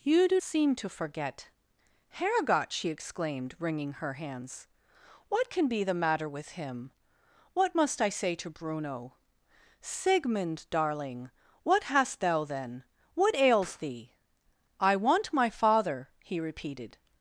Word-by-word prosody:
You 330 +6 +6
do 375 0 +4
seem 300 -6 +2
to 200 -6 -6
forget." 150 -6 -7 0.6
"Herrgott!" 435 +6 +2
she 175 - -1
exclaimed, 150 -4 -6
wringing 155 -4 -3
her 140 0 -6
hands. 130 -4 -10 0.6
"What - - 0
can 335 -7 +2
be 215 -4 0
the 190 - +1
matter 160 -3 +1
with 145 +1 -10
him? 130 -6 -9 0.6
What 370 -1 +2
must 300 -6 +2
I 215 - +4
say 190 -3 -1
to 175 - -8
Bruno? 150 -6 -7 0.7
Sigmund 240 - 0
darling, 145 -6 -2 0.3
what 385 +4 +4
hast 270 -4 +2
thou 165 -4 +2
then! 130 -3 -8 0.3
What 400 +6 +4
ails 235 -9 +5
thee?" 125 -5 -9 0.7
"I 195 +1 +6
want 300 - +3
my 250 -5 +4
father!" 215 - +3
he 180 -5 -5
repeated. 145 -7 -8
170 Hz, 135 wpm, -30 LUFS, -, 0.7 s, You